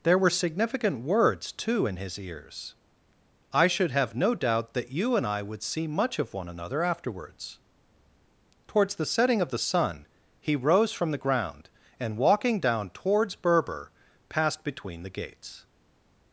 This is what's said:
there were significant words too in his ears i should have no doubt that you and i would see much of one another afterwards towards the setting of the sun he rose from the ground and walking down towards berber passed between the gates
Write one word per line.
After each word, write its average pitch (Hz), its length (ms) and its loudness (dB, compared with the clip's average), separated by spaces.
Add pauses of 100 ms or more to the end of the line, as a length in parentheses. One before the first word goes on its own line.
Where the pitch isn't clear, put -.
there 175 140 4
were 185 140 4
significant 175 720 -2
words 147 480 2
too 220 340 -2
in 95 120 -2
his 92 200 -8
ears 87 560 -12 (800)
i 156 140 6
should 180 240 0
have 127 240 0
no 180 180 2
doubt 117 400 0
that 123 180 -4
you 220 240 0
and 147 120 0
i 104 160 -2
would 101 200 -8
see 160 260 -4
much 190 300 -2
of 131 160 -4
one 90 140 -6
another 87 340 -4
afterwards 120 760 -6 (1040)
towards 202 300 2
the 156 140 -2
setting 233 320 2
of 147 80 0
the - 160 -2
sun 92 420 0 (320)
he 151 160 0
rose 170 380 4
from 160 180 -2
the 139 120 -4
ground 95 460 -2 (300)
and 110 240 -2
walking 208 380 4
down 113 300 0
towards 208 440 0
berber 156 560 0 (380)
passed 156 340 0
between 85 380 -8
the 95 160 -8
gates - 480 -10 (680)